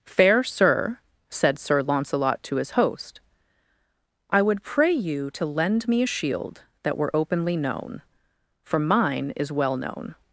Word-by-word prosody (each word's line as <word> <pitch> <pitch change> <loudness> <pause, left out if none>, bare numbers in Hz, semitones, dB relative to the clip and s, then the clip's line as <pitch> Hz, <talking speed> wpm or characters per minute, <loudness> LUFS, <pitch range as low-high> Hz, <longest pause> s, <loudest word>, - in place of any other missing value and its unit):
Fair 205 +7 +6
sir, 245 -1 +2 0.3
said 135 - +1
Sir 145 0 +1
Launcelot 140 -1 -1
to - - -4
his - - -3
host, - - -1 1.1
I 200 - +5
would 205 0 +1
pray 300 +4 +3
you 155 - -2
to 165 - -4
lend 175 +10 -1
me 235 0 +2
a 255 - +1
shield - - -4 0.2
that - - -2
were 150 +1 -2
openly 170 +2 0
known, 135 -5 -5 0.6
for 160 - -1
mine 140 -2 +1
is 145 +1 -4
well 135 -2 0
known. - - -8
155 Hz, 150 wpm, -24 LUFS, 140-210 Hz, 1.1 s, Fair